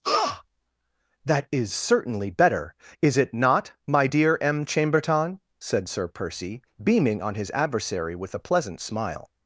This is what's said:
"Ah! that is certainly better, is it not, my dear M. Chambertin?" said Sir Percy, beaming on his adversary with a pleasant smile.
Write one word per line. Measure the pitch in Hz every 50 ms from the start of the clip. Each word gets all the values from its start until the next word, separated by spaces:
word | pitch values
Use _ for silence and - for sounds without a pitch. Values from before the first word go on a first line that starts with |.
| _
"Ah! | - - 453 415 247 - - _ _ _ _ _ _ _ _ _ _ _ _ _ _ _ _ _
that | 139 151 143 139 _
is | - 135 117 101
certainly | - - - - 240 240 - 123 113 101 101 101
better, | 90 - 170 175 110 82 73 78 _ _ _ - - _
is | - 147 131
it | 139 127 - -
not, | 113 127 127 139 190 - - - _ _
my | - 143 143 139
dear | 135 139 151 156 160 160 -
M. | 143 147 147 147 147
Chambertin?" | - - 156 151 156 151 156 151 - 156 156 160 175 190 - _ _ _ _
said | - - - 104 92
Sir | - - 107 92
Percy, | 85 _ - 95 82 - - 92 90 110 127 _ _ _ - 104
beaming | 202 233 233 151 117 104 - 90
on | 107 98
his | 101 104 90
adversary | - - 151 156 120 107 - - 104 90 82 82 87
with | 87 95 - -
a | 101
pleasant | _ - 175 180 139 104 82 -
smile. | - - 110 107 110 92 76 65 - _ _ _ _